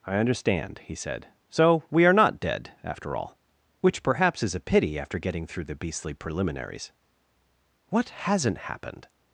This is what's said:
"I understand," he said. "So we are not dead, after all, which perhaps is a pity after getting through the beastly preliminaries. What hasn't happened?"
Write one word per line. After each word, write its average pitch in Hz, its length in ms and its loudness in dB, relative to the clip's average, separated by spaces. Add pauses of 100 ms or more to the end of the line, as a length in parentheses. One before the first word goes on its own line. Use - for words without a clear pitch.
"I 95 120 -2
understand," 107 640 0
he 82 120 -10
said. 64 320 -8 (220)
"So 165 400 4
we 170 160 6
are 180 80 8
not 208 260 4
dead, 60 320 -4 (120)
after 73 320 -8
all, - 220 -8 (420)
which - 240 2
perhaps 156 380 2
is 101 140 -2
a 85 40 -4
pity 92 380 2
after 71 200 -6
getting 82 280 -4
through 82 200 -8
the 76 100 -8
beastly 78 380 -8
preliminaries. 71 800 -6 (960)
What 233 220 0
hasn't 151 480 0
happened?" - 500 -10 (260)